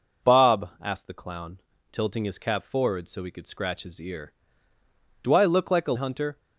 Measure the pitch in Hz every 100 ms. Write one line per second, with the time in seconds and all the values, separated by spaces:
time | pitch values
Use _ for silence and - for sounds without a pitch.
0 | _ _ - 131 131 107 92 _ 98 95
1 | - - 90 85 82 90 _ _ _ -
2 | 110 113 104 - - 101 _ 135 123 92
3 | 87 - 92 90 - - 95 90 90 82
4 | 87 85 76 _ _ _ _ _ _ _
5 | _ _ 123 165 196 180 180 175 156 120
6 | 131 127 147 143 _